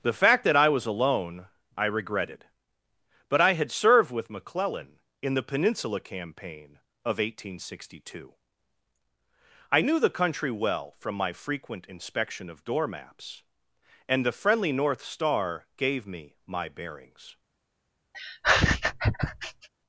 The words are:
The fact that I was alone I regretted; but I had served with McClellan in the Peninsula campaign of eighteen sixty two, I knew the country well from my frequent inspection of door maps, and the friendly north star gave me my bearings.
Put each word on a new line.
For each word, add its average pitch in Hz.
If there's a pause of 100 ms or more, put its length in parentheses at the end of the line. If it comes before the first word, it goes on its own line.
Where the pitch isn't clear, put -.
The 120
fact 233
that 160
I 147
was 135
alone 101 (320)
I 104
regretted; 101 (840)
but 143
I 180
had 156
served 214
with 117
McClellan 95 (220)
in 135
the 131
Peninsula 139
campaign 80 (260)
of 110
eighteen 107
sixty -
two, 69 (1400)
I 147
knew 294
the 214
country 156
well 92
from 104
my 92
frequent 127
inspection 98
of 82
door 143
maps, - (640)
and 131
the 120
friendly 202
north 135
star 101 (120)
gave 131
me 82 (100)
my 87
bearings. 73 (2500)